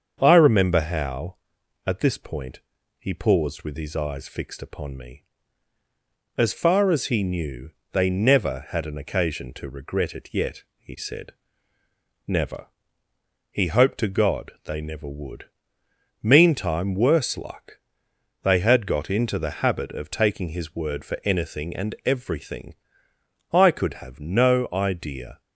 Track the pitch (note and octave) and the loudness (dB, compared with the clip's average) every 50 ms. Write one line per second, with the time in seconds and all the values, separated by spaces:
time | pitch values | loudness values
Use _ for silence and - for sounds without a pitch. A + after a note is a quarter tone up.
0 | _ _ _ _ C#3 C#3+ F3 F3 D#3 C3 A2 G2+ F#2+ F#2 E2+ E2 D2+ E2 F2 D#2 | _ _ _ _ 4 6 8 8 8 8 8 6 4 6 4 2 2 0 -2 -2
1 | C#2+ C2+ B1+ C2 D2+ F2 - _ _ _ _ _ _ _ _ _ _ F#2+ F#2+ - | -2 -2 -4 -6 -8 -8 -10 _ _ _ _ _ _ _ _ _ _ -4 -4 0
2 | - C#3 - - _ - - D2 C2 C2 - - _ _ _ _ _ _ _ _ | 0 0 0 -2 _ -8 -8 -8 -8 -8 -12 -16 _ _ _ _ _ _ _ _
3 | _ G2 F2 _ - A2+ G2+ E2+ D#2 D2 - - - D#2+ C#2+ D#2 D#2 D2 - D#2+ | _ -6 -6 _ 2 4 4 4 2 -2 -6 -6 -10 -8 -6 -6 -8 -6 -4 -4
4 | D2 D2 C#2+ C#2 C#2 - - - F2+ - - - - - - - D2+ C#2+ C2+ C2 | -4 -4 -6 -8 -12 -10 -8 -8 -8 -8 -10 -14 -14 -12 -10 -10 -10 -8 -10 -10
5 | B1 B1 B1+ - _ _ _ _ _ _ _ _ _ _ _ _ _ _ _ _ | -14 -16 -18 -20 _ _ _ _ _ _ _ _ _ _ _ _ _ _ _ _
6 | _ _ _ _ _ _ _ - A#2+ A2 - - - E3+ F#3 G3+ G3+ F#3+ F3 C#3 | _ _ _ _ _ _ _ 0 0 0 0 0 2 2 4 4 4 2 2 0
7 | - - B2 G#2+ G2 F2+ F#2 E2+ D#2+ C#2+ C2 A#1+ C2+ D#2 _ _ _ _ - F#2+ | 0 -2 0 0 0 0 -2 -2 -4 -4 -6 -10 -14 -16 _ _ _ _ -2 0
8 | F#2 F#2 F#2 F#2+ G#2+ B2 C#3 C3 G#2+ D2 C2 C2 C2+ - - E2+ D2+ D2+ D2 D2 | 0 2 2 2 4 4 4 4 2 -2 -4 -4 -10 -4 -4 -4 -4 -4 -8 -8
9 | C#2+ - - F#2+ F2+ E2 D2 - C2+ B1+ B1+ - - C2+ C2 C#2 C2+ - - G2 | -10 -4 -2 0 0 0 -2 -6 -10 -12 -10 -10 -10 -10 -10 -12 -10 -4 -2 -2
10 | F2+ D#2+ - C#2+ _ - - G2 E2 C2 C2 - _ _ _ _ _ - B1+ - | -2 -2 -4 -12 _ -6 -2 -2 -2 -2 -4 -10 _ _ _ _ _ -14 -14 -12
11 | - - A1+ G1+ G1+ - _ _ _ _ _ _ _ _ _ _ _ _ _ _ | -10 -10 -10 -10 -12 -14 _ _ _ _ _ _ _ _ _ _ _ _ _ _
12 | _ _ _ _ _ - F#2+ E2+ D2+ C2+ - - - _ _ _ _ _ _ _ | _ _ _ _ _ -2 0 0 0 -2 -6 -12 -14 _ _ _ _ _ _ _
13 | _ _ _ _ _ _ _ _ _ _ _ - F#2+ D#2+ D#2 A2+ C3 C#3 - - | _ _ _ _ _ _ _ _ _ _ _ -2 -2 2 4 4 4 4 4 -2
14 | A2+ G2+ F#2+ G#2+ G#2+ G2 D2+ B1 G#1+ - - _ _ D#2 D#2 D#2 D#2 D#2 D#2 D2 | -4 -2 2 2 2 2 2 -2 -8 -14 -20 _ _ -8 -6 -6 -6 -6 -8 -8
15 | D2 C#2+ C#2+ D2 D2 C2+ A#1 A#1 - _ _ _ _ _ _ _ _ _ _ _ | -8 -10 -8 -8 -10 -10 -10 -14 -16 _ _ _ _ _ _ _ _ _ _ _
16 | _ _ _ _ - G#2+ C3 D#3+ F3 E3+ A2+ - - F2 D#2 E2+ F#2 G2 F#2 F#2 | _ _ _ _ 4 6 8 8 8 6 4 2 0 -2 0 0 0 -2 0 2
17 | A2+ C3+ D#3+ D#3 B2+ - - - - - - - _ - - _ _ _ _ _ | 4 4 4 2 0 -4 -8 -8 -10 -12 -14 -14 _ -20 -20 _ _ _ _ _
18 | _ _ _ _ _ _ _ _ _ G2 F#2 F2+ F2 A2 B2+ B2 G#2 F#2 D#2+ D2 | _ _ _ _ _ _ _ _ _ 2 2 4 4 4 4 4 4 0 -2 -2
19 | D2 - F#2+ A2 A#2+ G#2+ - F2+ D#2 D2+ D2+ - - B2+ F2 C#2+ C#2 C#2 - C#2+ | 0 -2 0 0 0 0 -2 -4 -4 -4 -4 -2 -2 -2 0 -2 -6 -6 -6 -10
20 | D#2 - - - A2 G#2+ - - F#2+ D#2+ D#2+ F2+ E2 - _ E2 D#2+ D2+ C#2+ D2 | -8 -8 -2 0 0 0 2 -2 -6 -4 -4 -6 -6 -6 _ -6 -4 -4 -4 -4
21 | - - - - _ G#2 F#2+ F2 D#2+ - - - D#2 E2+ E2 - G2 G#2+ - - | -4 -6 -8 -4 _ 0 0 0 -2 -4 -6 -8 -8 -6 -6 -6 -6 -6 -6 -4
22 | _ B2+ C3+ B2+ - - E2 D2 - - - B1 - - - _ _ _ _ _ | _ -2 -2 -2 -4 -6 -6 -6 -6 -10 -10 -10 -10 -14 -18 _ _ _ _ _
23 | _ _ _ _ _ _ _ _ _ _ - F3 F#3+ F#3 D3+ - G2+ D#2+ - - | _ _ _ _ _ _ _ _ _ _ 4 6 6 6 4 2 -4 -4 -4 -8
24 | D2 C2 C2 C#2+ D2 D#2+ F#2 A2+ B2+ B2+ B2+ B2+ - - - F#2 G2 G2 F#2 E2+ | -14 -16 -12 -10 -8 -2 2 2 4 4 4 2 0 -2 -2 -2 0 -2 -2 -4
25 | - D2+ C2+ C2 B1 G#1+ - _ _ _ _ | -6 -8 -8 -8 -12 -14 -16 _ _ _ _